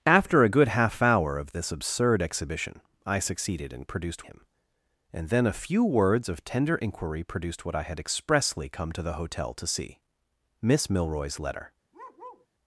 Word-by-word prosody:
After 170 -3 +8
a 115 - +7
good 145 +7 +6
half 115 -2 +1
hour 105 -13 +5
of 70 +1 -8
this 85 -1 -4
absurd 120 -5 +1
exhibition, 80 - -4 0.2
I - - 0
succeeded 70 -6 -3
in 65 +2 -12
produced 85 +3 -7
him; - - -22 0.7
and 80 -1 -8
then 120 0 +4
a 105 - -1
few 220 +8 +2
words 115 - +3
of 90 - -7
tender 145 +6 0
inquiry 85 -7 -5
produced 85 -1 -7
what - - -5
I - - -2
had - - -9
expressly - - +1
come 80 0 -7
to 90 - -7
the 85 -1 -5
hotel 80 +1 -6
to - - -11
see - - -3 0.6
Miss 140 +4 +3
Milroy's 80 -6 -2
letter. - - -8
95 Hz, 170 wpm, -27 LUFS, 80-120 Hz, 0.7 s, After